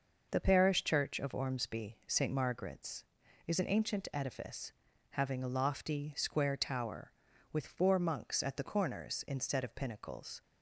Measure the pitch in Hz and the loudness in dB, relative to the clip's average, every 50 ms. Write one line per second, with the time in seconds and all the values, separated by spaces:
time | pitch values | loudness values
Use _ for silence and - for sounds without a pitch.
0 | _ _ _ _ _ _ - 180 - - 190 185 185 190 185 - - - 160 147 | _ _ _ _ _ _ -2 2 4 6 8 8 8 6 4 2 2 2 2 2
1 | 139 139 - - 127 135 - 113 135 131 131 123 - - - 113 110 101 110 _ | 2 0 -2 -4 -4 -2 -2 -2 -2 0 -2 -2 -2 -4 -4 -4 -4 -6 -10 _
2 | - - - - 143 107 127 135 131 127 120 - 104 82 69 - - - - - | -6 -2 0 2 2 2 2 0 0 0 0 -2 -6 -8 -8 -8 -10 -10 -10 -10
3 | - _ _ _ _ - - - _ - 165 170 - - 202 220 214 - - 196 | -12 _ _ _ _ -20 -20 -12 _ -2 0 0 2 2 2 2 2 2 -2 -4
4 | - - - 143 139 131 - - - - - - - - _ _ _ _ _ _ | -4 -4 -4 -2 -2 -2 -4 -6 -8 -8 -8 -8 -10 -10 _ _ _ _ _ _
5 | _ _ - - 139 131 135 127 131 127 127 131 131 143 139 - - - 151 143 | _ _ -2 -2 0 0 0 -2 -2 -2 0 2 2 2 0 -2 -4 -2 -2 -2
6 | 143 151 147 - - - - 151 143 143 139 - - - 139 123 120 110 90 - | -2 -6 -4 -4 -4 0 2 2 2 2 0 -2 -2 -4 -2 -2 -2 -2 -4 -8
7 | - - _ _ _ _ _ - - _ - 156 - - - - 180 190 190 180 | -10 -14 _ _ _ _ _ -20 -18 _ -4 -4 -4 -4 0 2 4 6 6 4
8 | 175 170 151 113 - _ - - - 135 - - 135 - - 208 190 143 110 87 | 4 2 0 -2 -4 _ -2 0 0 0 -2 -2 -6 0 0 0 0 0 -2 -6
9 | 76 - - - - - 143 131 - - - 131 123 117 _ - 139 123 110 - | -6 -4 -6 -6 -2 -2 -2 -2 0 0 0 -2 -2 -2 _ -4 -4 -4 -4 -6
10 | - - 62 57 - - - - _ _ _ _ | -8 -8 -8 -8 -8 -10 -12 -12 _ _ _ _